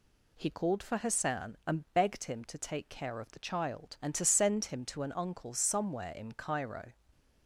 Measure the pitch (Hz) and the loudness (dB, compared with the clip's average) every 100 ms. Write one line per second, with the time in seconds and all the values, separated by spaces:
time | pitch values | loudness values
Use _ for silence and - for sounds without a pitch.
0 | _ _ _ - 160 - 165 202 - 226 | _ _ _ -4 -4 2 2 2 0 0
1 | 233 - 147 120 110 - - 160 - - | 2 2 2 0 -4 -6 -2 -2 4 4
2 | 202 - - 117 117 147 - 147 - - | 4 2 -6 -6 -6 -10 -6 -6 -6 -6
3 | 131 117 107 - - 180 156 110 - - | -4 -4 -8 -10 -4 -2 -2 -4 -10 -6
4 | 143 - 175 - 202 214 - 127 123 151 | -4 2 4 6 6 4 0 -4 -4 -4
5 | 139 180 180 175 120 123 - 202 208 123 | -2 -2 -4 -6 -6 0 2 2 0 -2
6 | 92 - 110 - - 151 127 - - - | -6 -6 -8 -8 -2 -2 -2 -6 -10 -18
7 | _ _ _ _ | _ _ _ _